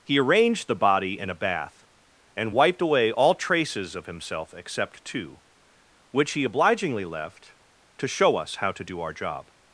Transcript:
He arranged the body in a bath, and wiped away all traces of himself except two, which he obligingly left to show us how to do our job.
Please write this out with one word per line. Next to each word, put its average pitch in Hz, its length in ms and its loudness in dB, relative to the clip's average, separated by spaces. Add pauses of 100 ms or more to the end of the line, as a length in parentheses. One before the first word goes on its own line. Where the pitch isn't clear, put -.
He 139 160 2
arranged 208 480 4
the 120 80 0
body 98 440 2
in 98 120 -8
a 87 60 -6
bath, 85 500 -6 (500)
and 107 200 -4
wiped 160 280 2
away 139 300 2
all 143 240 4
traces 143 600 -4
of 87 120 -10
himself 82 460 -10
except - 520 -8
two, 90 360 -10 (720)
which 143 220 0
he 143 120 -2
obligingly 139 640 0
left 80 480 -10 (440)
to 131 100 -4
show 165 300 4
us - 200 -6
how 98 160 -2
to 95 120 -10
do 87 160 -10
our 80 120 -6
job. 78 380 -8 (220)